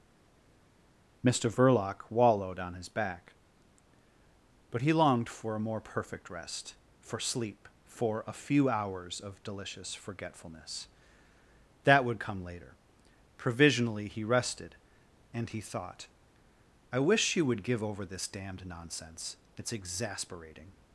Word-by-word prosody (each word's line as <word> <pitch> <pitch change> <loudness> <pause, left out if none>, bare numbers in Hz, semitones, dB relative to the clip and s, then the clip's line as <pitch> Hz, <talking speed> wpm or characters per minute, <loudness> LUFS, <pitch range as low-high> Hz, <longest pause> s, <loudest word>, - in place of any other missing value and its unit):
Mister 120 -1 +4
Verloc 120 -5 +5
wallowed 110 -6 +5
on 90 -1 -7
his 90 -1 -12
back. 95 -5 -4 1.4
But 120 - -3
he 155 +4 +5
longed 135 -8 +5
for 110 -1 -6
a 110 0 -3
more 110 -1 -3
perfect 110 - -8
rest, - - -8 0.2
for - - -8
sleep, 115 -6 -3 0.2
for 110 -2 -2
a 110 - -9
few 145 +1 +3
hours 95 -5 -3
of 100 -1 -14
delicious 100 -3 -8
forgetfulness. 80 -3 -10 1.0
That 140 -1 +9
would 120 -4 -2
come 100 -4 -6
later. 85 -1 -14 0.6
Provisionally 120 -5 +5
he 110 +2 -7
rested. 125 +3 0 0.5
And 115 0 -5
he 110 - -6
thought: - - -9 0.8
"I 125 - -2
wish 210 - +6
she 180 - +4
would 125 -7 +1
give 125 -3 -1
over 105 -1 -5
this 95 -1 -5
damned 95 -2 -11
nonsense. 85 -1 -9 0.2
It's - - -6
exasperating." 90 -5 -7
110 Hz, 125 wpm, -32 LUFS, 95-120 Hz, 1.4 s, That